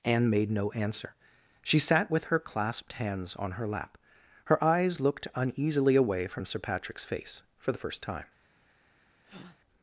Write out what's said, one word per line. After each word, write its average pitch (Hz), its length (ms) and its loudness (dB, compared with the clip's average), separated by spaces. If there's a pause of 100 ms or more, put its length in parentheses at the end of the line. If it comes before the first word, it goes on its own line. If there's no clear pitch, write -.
Anne 120 280 2
made 107 180 2
no 104 220 -2
answer. 107 420 -6 (480)
She - 180 4
sat - 300 4
with 156 160 0
her 160 140 2
clasped - 540 -6
hands 98 420 -4
on 95 180 -6
her 110 140 -6
lap. 104 300 -8 (480)
Her - 180 4
eyes 170 360 2
looked 139 360 0
uneasily 135 600 2
away 98 320 4
from 98 180 -8
Sir - 140 -6
Patrick's - 460 -6
face, - 400 -8 (140)
for - 160 -2
the - 40 -4
first - 240 -8
time. 80 240 -8 (1600)